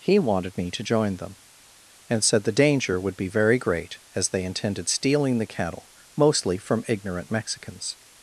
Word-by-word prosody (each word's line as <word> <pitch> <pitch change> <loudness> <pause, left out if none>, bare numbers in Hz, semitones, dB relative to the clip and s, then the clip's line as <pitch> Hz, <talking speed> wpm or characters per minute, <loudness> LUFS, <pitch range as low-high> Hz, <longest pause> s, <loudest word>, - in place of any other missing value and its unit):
He 190 +3 +5
wanted 95 - 0
me 90 -2 -4
to 120 - -5
join 110 -3 0
them; - - -13 0.7
and 115 -3 0
said 110 -1 +6
the 115 - 0
danger 135 -7 +3
would 95 0 -4
be 95 -1 -4
very 110 +5 +4
great, 85 -9 -3 0.2
as - - +2
they 95 -1 -2
intended 95 0 -4
stealing 135 -2 +2
the 110 - -1
cattle - - -7 0.2
mostly 145 -12 +4
from 110 +3 -2
ignorant 100 -4 -4
mexicans. 110 0 -5
105 Hz, 175 wpm, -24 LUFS, 95-120 Hz, 0.7 s, said